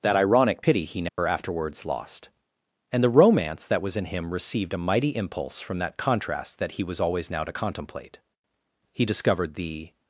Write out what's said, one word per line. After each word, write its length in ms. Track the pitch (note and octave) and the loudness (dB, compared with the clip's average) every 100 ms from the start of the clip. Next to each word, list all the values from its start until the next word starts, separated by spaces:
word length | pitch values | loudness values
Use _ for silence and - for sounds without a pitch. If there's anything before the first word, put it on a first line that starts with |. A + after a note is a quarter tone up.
That 140 | G#2 | 4
ironic 480 | G2 G2 A#2+ B2 - | 4 6 6 4 2
pity 240 | - A#2+ | 2 2
he 160 | D#2+ F#2+ | 0 -6
never 260 | E2+ - E2+ | -6 -2 -2
afterwards 580 | F2 - E2+ D#2 - | -2 -4 -6 -6 -8
lost, 440 | E2 B1 - - - _ _ _ _ _ _ | -6 -6 -6 -12 -14 _ _ _ _ _ _
and 100 | B2+ | 2
the 60 | A#2+ | 6
romance 580 | B2 G3+ E3+ D#2+ D#2+ - | 8 8 6 0 -6 -2
that 140 | G2 | -2
was 160 | F#2+ G2 | 0 -4
in 80 | |
him 280 | F#2 F2+ E2+ | -4 -6 -4
received 400 | F2 - A#2 F2+ | -2 -2 -2 -2
a 120 | F2+ | -2
mighty 240 | F2 G#2 D3 | 0 0 0
impulse 500 | B2 F#2 - C2+ - | -4 -6 -6 -6 -6
from 200 | - F#2 | -6 -4
that 180 | F2 - | -4 -4
contrast 640 | - A2+ - D2 - - | 0 0 -2 -6 -8 -6
that 140 | F2 | -6
he 120 | - | -4
was 160 | F2+ F2+ | -6 -2
always 280 | E2+ F2+ E2 | 0 -2 -4
now 140 | E2 | -6
to 100 | D#2 | -6
contemplate. 680 | - G#2+ F2 D2 C#2 - - _ _ _ _ _ _ _ | -4 -6 -6 -10 -14 -16 -20 _ _ _ _ _ _ _
He 140 | - A2 | -2 0
discovered 480 | G2+ B2 F2+ E2+ | 2 2 0 -2
the 400 | D2+ E2 D#2 E2 _ | -4 -8 -8 -12 _